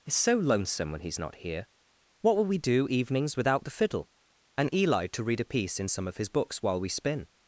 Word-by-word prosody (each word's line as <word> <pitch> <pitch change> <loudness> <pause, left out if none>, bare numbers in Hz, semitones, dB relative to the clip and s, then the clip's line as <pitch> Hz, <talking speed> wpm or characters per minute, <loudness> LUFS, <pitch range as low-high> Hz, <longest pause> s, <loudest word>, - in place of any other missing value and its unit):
"It's 150 - +2
so 235 0 +6
lonesome 100 - +1
when 80 - -8
he's 85 -3 -4
not - - -7
here. 85 -3 -8 0.5
What 220 0 +5
will 215 - +4
we 195 -1 0
do 130 -2 +3
evenings 130 +3 0
without 135 +2 +2
the - - -9
fiddle, 220 -2 -1 0.5
and 140 +2 +1
Eli 185 -4 +3
to 115 - -5
read 115 +1 -1
a 120 - -1
piece 105 -10 -1
in 95 0 -3
some 95 0 -1
of 90 - -8
his 105 - -2
books - - -1
while 90 -1 0
we 95 +1 -4
spin?" 140 - -2
130 Hz, 235 wpm, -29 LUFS, 95-150 Hz, 0.5 s, so